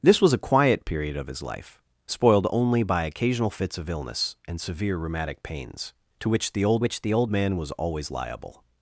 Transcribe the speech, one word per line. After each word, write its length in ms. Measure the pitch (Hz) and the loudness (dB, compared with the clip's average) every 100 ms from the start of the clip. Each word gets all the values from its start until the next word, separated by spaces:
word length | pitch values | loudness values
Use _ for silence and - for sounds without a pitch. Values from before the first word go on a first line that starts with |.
This 180 | 175 214 | 6 6
was 120 | 190 | 4
a 60 | 127 | 4
quiet 440 | - 131 139 110 | 2 4 4 2
period 320 | - 78 76 | 0 -4 -4
of 120 | 71 69 | -6 -8
his 160 | 65 | -10
life, 360 | 64 50 - _ _ _ - | -10 -12 -14 _ _ _ -12
spoiled 400 | - 120 104 95 | 2 6 6 4
only 320 | 117 123 120 | 2 2 2
by 240 | 98 90 | 2 0
occasional 460 | 80 - 120 120 110 | -2 -2 -2 0 -2
fits 260 | - 95 - | -2 -6 -4
of 100 | 78 | -6
illness 480 | 80 64 58 - - - | -6 -6 -6 -6 -8 -10
and 120 | 85 | -8
severe 380 | - 80 104 87 | -8 -4 -2 -2
rheumatic 460 | 80 82 78 69 | -4 -4 -6 -8
pains, 500 | - 78 64 - - _ _ _ | -10 -10 -10 -12 -14 _ _ _
to 100 | 110 | -2
which 240 | 110 - | 0 -2
the 120 | 101 | 0
old 180 | 101 113 | 2 2
which 220 | 120 - | 0 -2
the 120 | 110 | 0
old 160 | 110 120 | 0 2
man 280 | 101 98 92 | 0 0 0
was 140 | 73 | -4
always 380 | - 85 78 73 | -4 -4 -4 -6
liable. 540 | 64 62 60 - - _ _ | -6 -6 -10 -12 -16 _ _